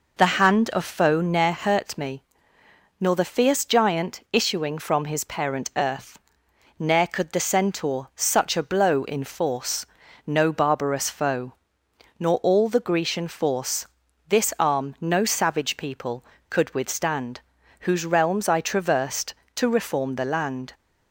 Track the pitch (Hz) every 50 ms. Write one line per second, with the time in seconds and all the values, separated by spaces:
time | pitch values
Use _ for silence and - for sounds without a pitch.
0 | _ _ _ - 185 180 - - 196 190 196 220 226 - - 185 - - - -
1 | 180 151 151 160 175 175 170 170 165 170 170 - - 208 202 196 - - - -
2 | 147 135 135 139 _ _ _ _ _ _ _ _ _ _ _ _ _ _ _ _
3 | 190 185 180 180 175 - - - 247 262 285 - - - - 233 220 202 170 165
4 | 170 - - - _ _ - 175 - - - 170 156 147 151 156 - - 160 147
5 | 151 151 151 151 - - - - 151 143 135 135 131 - _ - 151 135 131 139
6 | - - - - _ _ _ _ _ _ _ _ _ _ _ _ 160 156 160 165
7 | 175 170 - - 175 156 - 180 - - - 190 190 196 185 - - 147 135 131
8 | 135 - _ - - - - 226 - - - 175 147 _ 180 196 202 185 156 139
9 | 131 - 151 139 135 - - - 175 143 123 123 - - - - - _ _ _
10 | - - - - _ - 147 156 156 160 156 - 147 147 151 147 143 139 139 135
11 | - - - - 147 143 135 123 123 127 _ _ _ _ _ _ _ _ _ _
12 | - _ _ _ 170 170 170 - - 180 185 202 220 226 214 240 - - 175 165
13 | 165 - - 170 170 160 - - 170 147 131 123 127 - - - - _ _ _
14 | _ _ _ _ _ _ 196 226 220 - - - 160 151 143 139 135 139 139 _
15 | 165 165 175 180 220 214 - - 190 165 156 156 143 - - - - 143 131 _
16 | - 127 120 131 _ - _ _ _ _ - 180 156 - - 135 131 - - -
17 | - 165 156 139 127 120 123 - _ _ _ _ _ _ _ _ - 185 180 170
18 | 165 165 175 170 160 165 185 214 208 - 165 165 - - - 196 180 175 156 131
19 | 131 143 - - - - - _ _ _ _ - 254 240 226 226 - - - 139
20 | 131 135 131 131 127 131 151 165 156 139 131 127 131 127 - _ _ _ _ _
21 | _ _